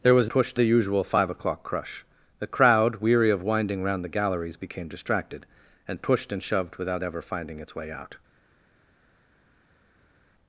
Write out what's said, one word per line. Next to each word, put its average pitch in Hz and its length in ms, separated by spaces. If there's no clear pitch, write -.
There 127 120
was 117 160
pushed 123 320
the 120 100
usual 101 380
five 95 260
o'clock 80 340
crush. - 400
The 107 80
crowd, 113 480
weary 113 340
of 95 140
winding 101 400
round 95 200
the 85 140
galleries, 90 400
became 87 320
distracted, 87 560
and 90 140
pushed - 320
and 95 80
shoved 92 360
without 90 260
ever 82 180
finding 80 380
its - 160
way 78 160
out. - 260